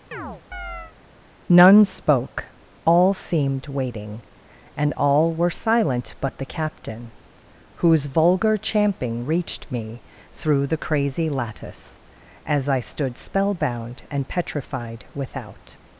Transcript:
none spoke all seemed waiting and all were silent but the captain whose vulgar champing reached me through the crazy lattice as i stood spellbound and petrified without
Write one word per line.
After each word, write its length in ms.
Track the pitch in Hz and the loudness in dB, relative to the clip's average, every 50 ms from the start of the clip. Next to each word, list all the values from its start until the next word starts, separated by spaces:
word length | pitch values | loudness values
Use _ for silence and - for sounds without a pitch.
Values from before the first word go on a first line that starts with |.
| _ - 480 381 698 - - - - - 762 740 740 679 659 640 640 622 - - - - - - - - - - - - | _ -14 -12 -12 -10 -12 -12 -14 -14 -14 -12 -10 -10 -10 -10 -12 -14 -16 -20 -20 -20 -20 -20 -20 -20 -20 -20 -20 0 4
none 340 | 175 180 180 185 202 214 214 | 6 8 10 10 10 8 6
spoke 640 | - - - - - 143 123 131 - - - - - - - - - - - - | 4 0 -2 2 2 2 2 0 -4 -10 -12 -12 -12 -20 -20 -20 -20 -20 -4 0
all 280 | 165 170 175 180 190 196 | 2 4 6 4 4 2
seemed 540 | - - - 175 156 139 139 135 135 - | -2 -4 -2 0 0 0 0 -2 -4 -6
waiting 560 | 147 135 139 131 127 117 107 104 104 104 113 - - - - - - - - - - - | -6 -4 -4 -4 -4 -4 -8 -8 -8 -10 -10 -12 -18 -20 -20 -20 -20 -20 -20 -20 -14 -4
and 160 | - 147 147 - | -2 -2 -2 0
all 340 | - 135 143 139 147 165 165 | 0 2 4 4 4 4 2
were 200 | 165 160 175 175 | 2 0 0 0
silent 640 | - - - 226 226 240 208 151 123 123 - - - - | -2 -2 0 2 2 2 2 2 0 -2 -4 -6 -8 -4
but 200 | - 135 - - | -6 -6 -4 -6
the 60 | 139 | -10
captain 680 | - - - 156 156 - - - - 107 117 120 113 - - - - - - - - - - - - - | -8 -4 -4 -4 -4 -4 -8 -10 -10 -10 -8 -10 -14 -16 -20 -20 -20 -20 -20 -20 -20 -20 -20 -20 -20 -6
whose 300 | - - 170 165 151 139 | 2 4 4 4 4 2
vulgar 520 | 139 131 165 156 175 185 180 - 214 214 | 0 0 4 4 4 4 4 2 0 0
champing 680 | 202 - - - 208 208 208 190 - 131 117 113 117 120 | 0 -2 0 0 2 2 2 0 -2 -4 -4 -4 -4 -2
reached 460 | 135 160 180 170 - - - - - | 0 0 0 0 -2 -8 -8 -6 -4
me 320 | 127 120 110 110 113 120 - - - - - - - | -4 -4 -4 -6 -10 -12 -14 -20 -20 -20 -20 -20 -18
through 320 | - - 156 147 139 139 | -4 0 2 2 2 2
the 120 | 135 165 | 0 -2
crazy 520 | - - - 156 143 143 143 131 - 165 156 | -4 0 0 0 0 0 0 0 -2 -2 0
lattice 680 | 143 135 120 110 104 - - 78 - - - - - - - - - - - - - - - | 0 -2 -2 -4 -6 -10 -10 -12 -10 -12 -16 -16 -18 -20 -20 -20 -20 -20 -20 -20 -20 -16 -4
as 200 | - 147 143 131 | 0 0 0 2
i 120 | 143 135 127 | 2 0 0
stood 360 | 120 - - - 143 131 123 | -2 -4 -4 -2 -2 -2 -2
spellbound 840 | - - - - 196 196 202 202 165 156 127 120 120 113 117 120 - - - | -6 -14 -4 0 0 0 0 0 0 -2 -2 -2 -4 -6 -8 -10 -12 -10 -4
and 180 | 143 139 135 | -2 -2 -2
petrified 800 | - - 180 170 - - 151 - - - 123 120 113 113 113 - - - | 0 -2 -4 -4 -2 -4 -6 -6 -4 -6 -6 -6 -6 -10 -12 -14 -10 -6
without 640 | 135 139 - - 135 113 101 101 - - - - - - - - | -6 -6 -4 -6 -10 -10 -10 -14 -16 -18 -18 -20 -20 -20 -20 -20